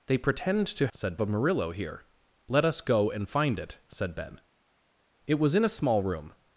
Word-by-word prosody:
"They 130 Hz, -, +3 dB
pretend 185 Hz, +10 st, 0 dB
to 140 Hz, -6 st, 0 dB
said 95 Hz, -5 st, -5 dB
a 105 Hz, -, +1 dB
Murillo 105 Hz, -, +1 dB
here, -, -, -8 dB, 0.4 s
let 145 Hz, +6 st, +4 dB
us 165 Hz, -3 st, +2 dB
go 110 Hz, -4 st, +3 dB
and 105 Hz, -1 st, -5 dB
find 140 Hz, -, +1 dB
it," -, -, -11 dB
said -, -, -5 dB
Ben. -, -, -11 dB, 0.8 s
It 150 Hz, -, +2 dB
was 150 Hz, +2 st, +3 dB
in 215 Hz, +2 st, +5 dB
a -, -, +4 dB
small 110 Hz, -, +2 dB
room. 80 Hz, -5 st, -5 dB
135 Hz, 190 wpm, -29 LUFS, 105-155 Hz, 0.8 s, in